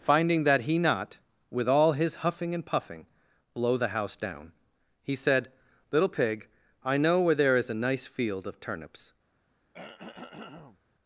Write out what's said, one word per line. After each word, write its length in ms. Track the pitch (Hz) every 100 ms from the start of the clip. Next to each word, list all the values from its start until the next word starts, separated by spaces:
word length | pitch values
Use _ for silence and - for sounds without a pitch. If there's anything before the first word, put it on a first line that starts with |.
Finding 440 | - 151 170 165
that 160 | 147 139
he 180 | 117 165
not, 400 | 170 104 104 - _ _ _
with 180 | 120 117
all 220 | 139 160
his 240 | 143 165
huffing 400 | - 170 170 170
and 100 | 175
puffing, 400 | - 147 - 85 113 _ _ _ _
blow 240 | - 120 127
the 120 | 117
house 260 | 107 101
down, 360 | - 104 73 80 _ _ _ _ _
he 120 | -
said: 360 | 135 - 131 120 _ _ _ _
"Little 180 | 147 185
pig, 380 | - 117 110 - _ _ _
I 140 | 131 139
know 240 | 156 180
where 140 | 175
there 200 | 147 143
is 140 | 127 113
a 60 |
nice 320 | 110 123 135 -
field 400 | - 117 95 95
of 120 | -
turnips." 540 | - 90 76 - - _ _ _ _ _ _ 170 196 - 185 - - - 226 156 143 98 _ _